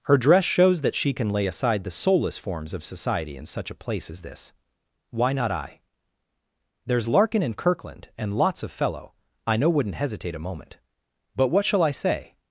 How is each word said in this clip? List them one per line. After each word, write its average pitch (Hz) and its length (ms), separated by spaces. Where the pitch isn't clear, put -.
Her 143 140
dress 151 260
shows 180 380
that 131 140
she 143 180
can 113 160
lay 101 160
aside 104 380
the 90 80
soulless 143 460
forms 82 360
of 85 100
society 85 540
in 71 80
such - 240
a - 60
place - 340
as 90 120
this: - 300
why 120 240
not 127 180
I? 78 300
There's 120 220
Larkin, 190 360
and 117 120
Kirkland, - 640
and 104 200
lots 170 260
of - 80
fellow 82 420
I 110 120
know, 135 120
wouldn't 131 260
hesitate 98 400
a 78 40
moment. 85 380
But 131 120
what 180 180
shall 190 180
I 147 80
say? 135 440